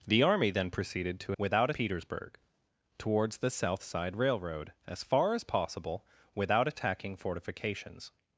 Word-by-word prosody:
The 110 Hz, +5 st, +7 dB
army 190 Hz, -, +6 dB
then 95 Hz, -2 st, 0 dB
proceeded 90 Hz, -1 st, -3 dB
to 95 Hz, -, -4 dB
without 100 Hz, +8 st, +3 dB
Petersburg 105 Hz, -, -4 dB, 0.6 s
towards 110 Hz, 0 st, +1 dB
the 125 Hz, -, +1 dB
South 95 Hz, -5 st, -1 dB
Side 90 Hz, +2 st, -4 dB
Railroad 90 Hz, -, 0 dB
as -, -, -7 dB
far 210 Hz, -, +4 dB
as 235 Hz, -, -2 dB
possible -, -, -3 dB, 0.3 s
without -, -, +4 dB
attacking 100 Hz, -1 st, -3 dB
fortifications. 95 Hz, +3 st, -6 dB
100 Hz, 135 wpm, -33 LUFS, 90-115 Hz, 0.6 s, The